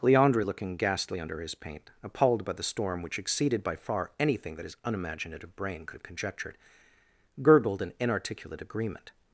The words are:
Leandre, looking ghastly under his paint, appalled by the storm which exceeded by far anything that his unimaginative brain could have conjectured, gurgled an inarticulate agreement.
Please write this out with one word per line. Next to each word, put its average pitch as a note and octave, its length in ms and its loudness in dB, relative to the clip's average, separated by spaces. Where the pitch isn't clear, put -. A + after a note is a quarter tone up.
Leandre, C3 440 6
looking F#2 320 -4
ghastly F#2+ 440 -2
under D#2+ 200 -6
his E2 140 -8
paint, - 380 -14
appalled A#2 420 2
by F#2 100 -4
the E2+ 100 -8
storm F#2 380 -2
which E2+ 180 -6
exceeded A#2+ 420 0
by E2+ 140 -2
far G2 420 -4
anything A2+ 380 0
that E2 100 -10
his E2 200 -12
unimaginative E2 720 -6
brain F2+ 300 -6
could - 100 -14
have - 100 -16
conjectured, - 540 -8
gurgled A#2+ 400 6
an - 180 -4
inarticulate G2+ 600 -4
agreement. - 500 -6